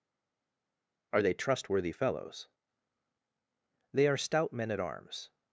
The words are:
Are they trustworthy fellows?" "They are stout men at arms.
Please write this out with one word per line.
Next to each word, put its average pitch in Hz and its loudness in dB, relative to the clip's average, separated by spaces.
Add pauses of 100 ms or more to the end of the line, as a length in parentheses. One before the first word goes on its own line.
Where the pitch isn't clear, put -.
(1120)
Are 107 6
they 95 4
trustworthy 98 0
fellows?" 82 -4 (1400)
"They 139 4
are 139 2
stout - -2
men 113 -2
at 101 0
arms. - -8 (220)